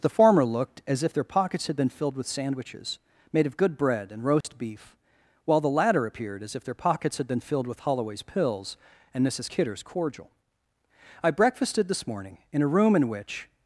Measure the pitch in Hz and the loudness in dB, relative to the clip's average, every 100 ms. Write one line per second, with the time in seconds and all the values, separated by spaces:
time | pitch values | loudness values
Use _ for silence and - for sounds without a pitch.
0 | 147 - 220 190 123 117 131 - - 135 | 0 6 6 8 4 0 -4 -8 -4 -2
1 | 160 - - 190 185 175 - 147 131 - | 0 -2 0 -2 0 -4 -4 0 -2 0
2 | 147 135 127 - 139 131 120 - - - | -6 -4 -8 -6 -6 -6 -8 -12 -12 -12
3 | _ _ _ 156 147 - 190 147 139 113 | _ _ _ 0 0 2 0 2 0 0
4 | 98 107 127 151 - 127 117 104 - _ | -4 -6 2 2 0 -10 -10 -10 -20 _
5 | _ _ _ _ - 156 147 143 214 180 | _ _ _ _ 0 2 2 2 2 2
6 | 113 - 107 101 107 135 - 120 175 156 | 0 -6 -8 -8 -10 -10 -10 -2 0 0
7 | 156 - 131 123 - 143 123 113 151 131 | -2 -4 -4 -4 -2 -4 -4 -6 -4 -2
8 | 110 104 - 202 147 101 98 - - _ | -4 -10 -8 -2 0 -2 -10 -16 -20 _
9 | _ 131 131 - 117 - 135 98 - 180 | _ 0 0 0 -6 -2 -2 -4 -8 -6
10 | 160 107 - _ _ _ _ _ _ _ | -6 -6 -20 _ _ _ _ _ _ _
11 | - - 170 151 233 - 262 - 185 190 | -20 -2 -2 4 2 2 -2 -2 -2 -4
12 | - 104 95 90 _ 151 147 175 220 190 | -6 -10 -12 -18 _ 0 2 4 6 4
13 | 123 104 101 - - _ | 2 -2 -8 -14 -14 _